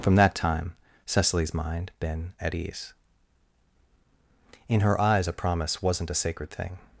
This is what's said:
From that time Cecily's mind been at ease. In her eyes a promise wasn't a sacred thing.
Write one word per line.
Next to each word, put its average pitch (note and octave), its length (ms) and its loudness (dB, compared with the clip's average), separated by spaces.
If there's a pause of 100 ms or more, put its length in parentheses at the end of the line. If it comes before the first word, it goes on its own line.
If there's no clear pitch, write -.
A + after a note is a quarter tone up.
From F#2 140 6
that G2 180 8
time D#2+ 400 -2 (320)
Cecily's E2+ 480 0
mind E2 460 -4
been D#2+ 400 -6
at E2 160 -4
ease. - 380 -10 (1700)
In A2+ 120 2
her G2+ 200 4
eyes G2+ 280 2
a F2 60 -4
promise E2+ 480 -2
wasn't F2+ 280 -2
a E2+ 60 -6
sacred D#2+ 340 -4
thing. F#2 280 -10 (240)